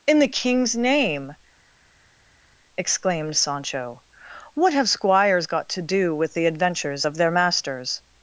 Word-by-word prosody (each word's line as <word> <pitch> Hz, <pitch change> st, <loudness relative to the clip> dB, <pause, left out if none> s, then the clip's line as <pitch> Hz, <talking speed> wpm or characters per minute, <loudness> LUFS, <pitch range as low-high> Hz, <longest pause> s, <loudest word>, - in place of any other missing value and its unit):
"In 300 Hz, +1 st, +6 dB
the 285 Hz, -2 st, +5 dB
king's 250 Hz, -2 st, 0 dB
name!" 235 Hz, -, 0 dB, 1.4 s
exclaimed 155 Hz, -5 st, -2 dB
Sancho, 140 Hz, -4 st, -2 dB, 0.5 s
"what 365 Hz, +5 st, +3 dB
have 275 Hz, -4 st, +1 dB
squires 195 Hz, -4 st, +3 dB
got 160 Hz, -1 st, -4 dB
to 185 Hz, -, -4 dB
do 180 Hz, -1 st, -1 dB
with 160 Hz, +1 st, -3 dB
the 165 Hz, 0 st, -1 dB
adventures 160 Hz, -4 st, -1 dB
of 150 Hz, 0 st, -3 dB
their 170 Hz, -1 st, +2 dB
masters? 170 Hz, -8 st, -1 dB
175 Hz, 130 wpm, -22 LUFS, 150-220 Hz, 1.4 s, In